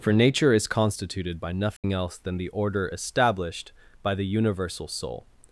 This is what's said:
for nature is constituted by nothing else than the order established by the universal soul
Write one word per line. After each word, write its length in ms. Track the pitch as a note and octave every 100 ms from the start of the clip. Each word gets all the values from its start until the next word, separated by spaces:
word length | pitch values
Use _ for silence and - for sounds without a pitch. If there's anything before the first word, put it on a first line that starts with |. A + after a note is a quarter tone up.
for 120 | G#2+
nature 380 | G#2+ B2 C3+ D3+
is 140 | G#2+
constituted 760 | - - G#2+ - F#2+ G2 F2+ E2
by 100 | F2
nothing 400 | F#2 G#2 - G2
else 240 | F#2 F2+ -
than 220 | F#2 F2+
the 100 | F2+
order 420 | G#2 G#2 G2 F#2
established 800 | F2 - - B2 F#2+ E2+ - - - - -
by 100 | G2+
the 120 | G2 G2
universal 600 | G#2+ A2 F#2+ F2+ - D#2+
soul 400 | - C2+ A1+ - _ _